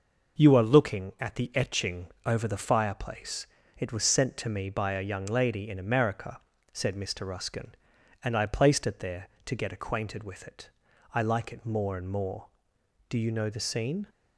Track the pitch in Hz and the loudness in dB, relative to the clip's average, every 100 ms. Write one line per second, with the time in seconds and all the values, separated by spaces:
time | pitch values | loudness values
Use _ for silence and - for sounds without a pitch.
0 | _ _ _ - 151 131 110 147 - 101 | _ _ _ 8 10 10 8 6 6 -8
1 | 95 - - - 123 131 123 - 98 90 | -8 -8 -8 -4 -4 -2 -2 -2 -4 -6
2 | 87 - 123 113 110 101 - 117 107 95 | -12 -8 -2 -2 -2 -4 2 2 2 -4
3 | - - - - - _ _ - 123 113 | -10 -10 -10 -10 -12 _ _ -8 -6 -2
4 | - - 127 - 113 104 98 101 98 98 | 2 2 2 -2 -4 -4 -4 -2 -2 -2
5 | 98 98 98 120 123 104 107 95 95 127 | -4 -4 -2 0 0 0 -8 -8 0 2
6 | 113 - - 139 _ _ _ - 110 95 | 2 -2 -12 -16 _ _ _ -4 -4 -4
7 | 95 - 95 90 - - - - _ _ | -8 -8 -8 -8 -8 -10 -14 -20 _ _
8 | _ _ 123 113 107 - 143 143 117 - | _ _ -2 0 0 6 6 6 -2 -6
9 | 92 90 95 _ - 113 101 - - 113 | -8 -8 -14 _ -8 -6 -6 -8 -6 -4
10 | 107 - 104 - - - - _ _ _ | -4 -8 -12 -14 -18 -20 -20 _ _ _
11 | - - 110 117 - 120 117 107 101 95 | -6 -2 0 0 -2 -10 -4 -2 -2 -4
12 | 92 101 95 101 - _ _ _ _ _ | -4 -4 -4 -8 -14 _ _ _ _ _
13 | _ 120 113 113 107 110 - 120 117 180 | _ -2 0 -2 -2 -4 -6 -4 -4 -4
14 | 202 _ _ | -8 _ _